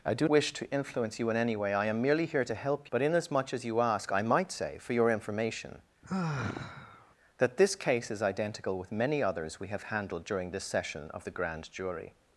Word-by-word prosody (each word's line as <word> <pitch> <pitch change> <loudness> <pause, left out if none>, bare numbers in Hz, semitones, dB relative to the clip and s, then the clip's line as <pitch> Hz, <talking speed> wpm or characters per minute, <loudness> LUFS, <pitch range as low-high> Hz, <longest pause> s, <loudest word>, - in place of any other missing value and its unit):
"I 105 - +1
do 150 +6 +3
wish 150 -1 +5
to - - -6
influence 120 -5 -2
you 115 -1 0
in 110 - +2
any 115 -1 +2
way. 100 -1 0
I 100 +1 +3
am 110 +1 +1
merely 150 +5 +4
here 150 -5 +1
to 115 - -3
help; 145 +3 -2
but 120 - +1
inasmuch 145 -3 +2
as 130 - -3
you 115 -1 -1
ask, 115 -4 +2
I 95 0 +3
might 125 - +3
say, - - -5
for - - -9
your 115 -1 +5
information, 110 0 -2 1.6
that - - +2
this 195 +1 +7
case 120 -11 0
is 105 - -4
identical 105 -1 -1
with 90 0 -10
many 125 +6 +1
others 80 -4 -2
we 95 - -8
have 100 0 -7
handled 100 -6 -3
during 90 -1 -3
this 95 - -5
session - - -3
of - - -11
the - - -7
grand 80 0 -5
jury. 95 -1 -7
115 Hz, 215 wpm, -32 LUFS, 100-140 Hz, 1.6 s, this